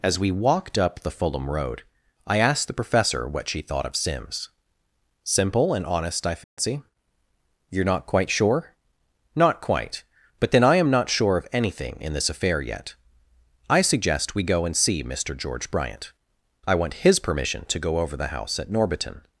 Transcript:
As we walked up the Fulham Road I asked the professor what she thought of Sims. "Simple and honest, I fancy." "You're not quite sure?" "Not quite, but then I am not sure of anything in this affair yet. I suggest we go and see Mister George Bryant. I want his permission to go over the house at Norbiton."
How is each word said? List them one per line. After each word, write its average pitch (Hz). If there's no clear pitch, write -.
As 92
we 98
walked 120
up 90
the -
Fulham 69
Road 69
I 104
asked 127
the -
professor 101
what 73
she -
thought 67
of 65
Sims. -
"Simple 117
and 92
honest, 85
I 85
fancy." -
"You're 92
not 90
quite 95
sure?" 113
"Not 160
quite, 65
but -
then 123
I 147
am 165
not 127
sure 101
of 82
anything 98
in 78
this 73
affair 82
yet. 57
I 160
suggest 90
we 101
go 85
and 85
see 82
Mister 65
George 64
Bryant. 60
I 95
want 85
his 185
permission -
to 80
go 82
over 78
the 71
house 55
at 82
Norbiton." 98